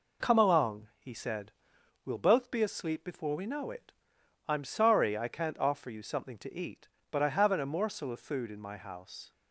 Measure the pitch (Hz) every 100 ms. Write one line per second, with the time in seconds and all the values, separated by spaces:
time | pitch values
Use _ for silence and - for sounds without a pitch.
0 | _ _ - 226 208 165 120 104 107 _
1 | - 117 127 110 104 _ _ _ _ _
2 | - 110 156 254 - 233 208 - 165 160
3 | - - 151 151 202 294 185 104 _ _
4 | _ _ _ _ - 151 135 - 226 202
5 | 110 107 120 - 160 - 143 143 127 110
6 | - 143 135 113 - - 170 - _ _
7 | _ 147 147 139 202 185 139 160 208 -
8 | 135 117 - 143 113 104 101 101 98 90
9 | 92 - - _ _